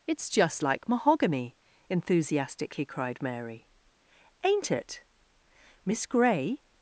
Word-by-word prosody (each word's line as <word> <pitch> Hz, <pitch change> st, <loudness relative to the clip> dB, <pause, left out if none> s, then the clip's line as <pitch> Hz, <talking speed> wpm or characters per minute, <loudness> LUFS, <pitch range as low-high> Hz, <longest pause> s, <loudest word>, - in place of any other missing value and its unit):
"It's 320 Hz, -1 st, -3 dB
just 170 Hz, -7 st, +3 dB
like 135 Hz, +7 st, 0 dB
mahogany!" 240 Hz, -, +2 dB, 0.3 s
enthusiastically 150 Hz, -5 st, -1 dB
cried 125 Hz, -3 st, -6 dB
Mary, 120 Hz, -4 st, -7 dB, 0.8 s
"ain't 400 Hz, +2 st, +3 dB
it. 485 Hz, 0 st, -4 dB, 0.8 s
Miss 210 Hz, +4 st, -1 dB
Gray?" 245 Hz, +2 st, +2 dB
170 Hz, 95 wpm, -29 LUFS, -, 0.8 s, just